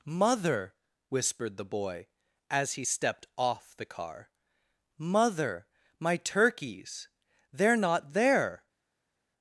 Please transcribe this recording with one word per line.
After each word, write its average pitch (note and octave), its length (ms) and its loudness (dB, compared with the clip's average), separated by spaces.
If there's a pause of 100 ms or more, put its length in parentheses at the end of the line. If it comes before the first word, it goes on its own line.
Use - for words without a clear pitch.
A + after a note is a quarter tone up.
"Mother," E3+ 680 2 (360)
whispered A#2 480 -2
the G2+ 80 -8
boy, F#2+ 420 -6 (420)
as C#3 240 0
he C3 120 -8
stepped - 440 -4 (100)
off B2 380 -2
the - 100 -10
car, E2+ 460 -12 (640)
"Mother, D#3+ 720 0 (320)
my E3+ 160 0
turkeys! D#3+ 920 -2 (420)
They're G3+ 240 4
not E3+ 380 0
there! F#3 500 2 (760)